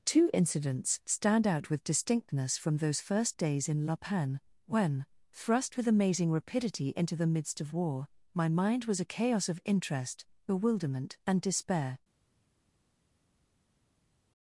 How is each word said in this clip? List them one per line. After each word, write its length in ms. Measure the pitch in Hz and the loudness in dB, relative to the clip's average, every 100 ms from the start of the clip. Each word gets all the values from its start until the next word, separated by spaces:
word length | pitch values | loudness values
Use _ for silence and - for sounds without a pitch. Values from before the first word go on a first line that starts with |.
Two 240 | - 302 339 | 4 4 6
incidents 640 | - 175 156 143 127 - - | 4 2 2 -2 -2 -2 -4
stand 420 | - - 208 226 214 | -4 0 2 4 4
out 220 | 156 - | 0 0
with 140 | 151 | -4
distinctness 720 | - 156 - 233 - 139 131 - | 0 -2 0 -2 0 -4 -2 -2
from 200 | 165 151 | 0 0
those 240 | 156 143 | 0 -2
first 360 | - 202 233 - | -2 -2 -2 -2
days 320 | 160 143 135 | -2 0 -2
in 160 | 151 | -2
La 100 | 151 | -2
Panne, 460 | 165 165 196 135 135 _ _ - | -4 -2 -2 0 -4 _ _ -2
when, 400 | 220 180 135 139 - _ | 0 2 0 -6 -16 _
thrust 460 | - - 233 - - | -10 0 0 0 -2
with 100 | 233 | 2
amazing 440 | 214 196 180 170 | 4 4 2 2
rapidity 640 | 160 - 254 240 - 135 - | 0 0 -2 -2 -2 -4 -2
into 200 | 170 160 | -2 0
the 120 | 165 | 0
midst 320 | 160 147 - | 0 -4 -8
of 160 | 151 | -6
war, 340 | 165 170 131 139 - _ | -4 -2 -4 -8 -16 _
my 160 | 180 165 | -2 2
mind 360 | 165 196 247 | 2 2 0
was 140 | 226 185 | 0 -2
a 60 | |
chaos 440 | 175 - 240 220 185 | -4 -2 0 0 0
of 120 | 170 | -4
interest, 600 | - 202 - 139 127 - - - - | 0 0 0 -4 -4 -10 -20 -14 -4
bewilderment 720 | 185 226 220 156 135 135 - | 0 2 0 -2 -4 -6 -6
and 160 | - 190 | 0 2
despair. 580 | 190 175 - 180 131 131 _ _ _ _ _ _ _ _ _ _ _ _ _ _ _ _ _ _ _ _ _ _ _ _ | 2 -4 -2 -2 -2 -6 _ _ _ _ _ _ _ _ _ _ _ _ _ _ _ _ _ _ _ _ _ _ _ _